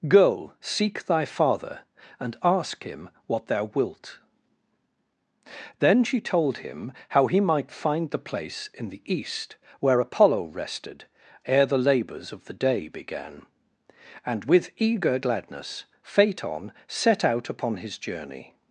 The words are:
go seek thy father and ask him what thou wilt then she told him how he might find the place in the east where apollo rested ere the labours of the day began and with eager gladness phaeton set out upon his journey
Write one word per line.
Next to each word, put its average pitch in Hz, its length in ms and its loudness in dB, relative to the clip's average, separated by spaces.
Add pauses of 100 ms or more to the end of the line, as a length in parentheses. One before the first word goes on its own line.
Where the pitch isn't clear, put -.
go 135 520 6
seek - 460 -4
thy 165 200 2
father - 560 0 (380)
and 120 220 -6
ask 180 420 0
him 85 260 -12 (180)
what 113 180 -2
thou 107 200 0
wilt 107 520 -2 (1600)
then 196 260 4
she 233 200 0
told 156 380 0
him 76 340 -10 (160)
how 135 180 4
he 180 140 4
might 156 280 0
find 156 420 -2
the - 140 -6
place - 480 -8
in 113 160 -8
the 98 160 -14
east - 520 -8 (240)
where 127 180 4
apollo 123 460 4
rested 78 600 -12 (400)
ere 139 200 4
the 131 120 0
labours 123 540 0
of 98 140 -16
the - 80 -12
day 107 340 0
began 73 580 -12 (800)
and 113 200 -4
with 160 320 4
eager 175 420 0
gladness 110 680 -6 (180)
phaeton 98 720 0 (140)
set - 380 0
out 123 240 0
upon 117 300 -4
his 98 180 -10
journey 73 580 -10 (160)